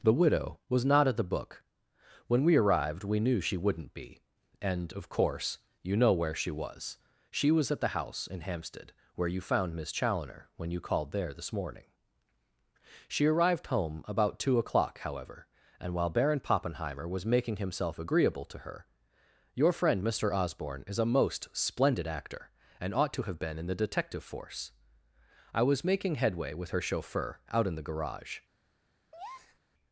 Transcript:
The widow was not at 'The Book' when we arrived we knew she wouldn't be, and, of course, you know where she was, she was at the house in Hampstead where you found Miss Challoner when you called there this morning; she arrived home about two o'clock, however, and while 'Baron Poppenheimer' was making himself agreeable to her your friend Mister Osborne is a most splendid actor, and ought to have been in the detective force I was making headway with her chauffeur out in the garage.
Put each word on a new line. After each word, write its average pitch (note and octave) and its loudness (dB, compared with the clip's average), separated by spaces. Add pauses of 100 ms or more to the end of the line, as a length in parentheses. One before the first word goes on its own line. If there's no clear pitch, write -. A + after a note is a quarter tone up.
The A2 8
widow G#2+ 2
was B2 2
not C#3+ 6
at B2 2
'The G2 0
Book' - -4 (640)
when B2 4
we E3 8
arrived E2+ 4
we G#2 2
knew A2+ 2
she F2+ -2
wouldn't E2+ 0
be, B1 -12 (420)
and, F2+ -2
of - -10
course, - -2 (240)
you G2 0
know A2+ 6
where D#2+ 0
she - -4
was, - -8 (340)
she D3 2
was D#3 2
at C#3 -2
the A2+ 0
house - -6
in F2+ -8
Hampstead E2+ -8 (220)
where F2 0
you F2+ -2
found F#2 0
Miss D#2 -6
Challoner F2+ -4
when E2+ -4
you F2 -2
called D#2 -2
there F2 -2
this - -10
morning; E2+ -6 (1300)
she - 2
arrived E3+ 2
home D#2+ 0
about G#2 2
two B2+ 2
o'clock, - 2
however, C2 -8 (320)
and F2+ -4
while F2 2
'Baron C3+ 2
Poppenheimer' E2 -2
was F#2 -4
making A#2 0
himself F2 -4
agreeable F2 2
to - -14
her - -12 (680)
your D#3+ 4
friend B2+ 2
Mister G#2+ 0
Osborne D#2+ -2
is G2 -4
a A2+ 2
most A#2 2
splendid B2 0
actor, - -8 (280)
and F#2 -4
ought C#3+ 2
to B2 -6
have F2 -6
been D#2+ -4
in F2 -4
the F#2 -2
detective G#2 -4
force - -12 (840)
I A2 0
was C3+ 2
making F#3 0
headway F2 0
with E2+ -6
her F#2 0
chauffeur D#2+ -4
out A2 2
in E2+ -2
the D#2 -6
garage. D#2 -6 (1500)